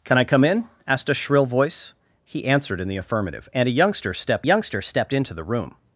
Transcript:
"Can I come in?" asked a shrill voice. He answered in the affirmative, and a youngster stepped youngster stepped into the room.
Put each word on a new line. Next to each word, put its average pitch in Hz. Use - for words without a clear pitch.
"Can 127
I 127
come 131
in?" 202
asked -
a 147
shrill 143
voice. 131
He -
answered 131
in 92
the 98
affirmative, 95
and 127
a 127
youngster 143
stepped 117
youngster 160
stepped -
into 135
the 82
room. 98